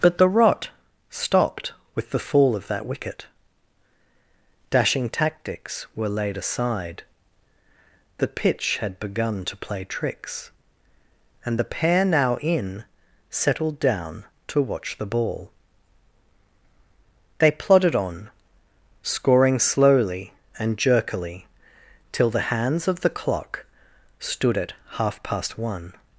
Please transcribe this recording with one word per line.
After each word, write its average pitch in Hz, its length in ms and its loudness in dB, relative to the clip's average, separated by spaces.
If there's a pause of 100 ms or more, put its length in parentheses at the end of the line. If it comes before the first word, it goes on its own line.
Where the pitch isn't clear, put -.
But 175 160 6
the 185 120 6
rot 214 400 2 (420)
stopped - 600 -2 (200)
with - 160 -6
the - 160 -4
fall 139 300 4
of 95 120 -8
that 107 200 -4
wicket. - 400 -10 (1400)
Dashing 123 380 2
tactics - 760 -6 (100)
were 110 140 -2
laid 104 280 -2
aside. 95 680 -4 (1120)
The 131 100 0
pitch - 500 -2
had 98 220 -6
begun 107 460 -4
to - 120 -8
play 98 260 -8
tricks, - 680 -8 (960)
and 117 140 0
the 117 80 0
pair 180 400 2
now 135 320 2
in 110 480 -4 (440)
settled 151 480 -2
down 90 460 0 (240)
to 147 140 0
watch 104 340 -4
the - 100 -6
ball. 98 440 -2 (1900)
They 151 120 6
plodded 185 440 2
on, 92 340 -4 (720)
scoring 131 580 4
slowly 117 720 2 (240)
and 110 200 0
jerkily 95 680 0 (680)
till 120 160 4
the 107 200 -2
hands 127 380 0
of 180 140 -2
the - 80 2
clock - 560 -4 (520)
stood - 380 0
at 92 180 -4 (180)
half 107 300 -2
past - 360 -6
one. 95 360 -6 (240)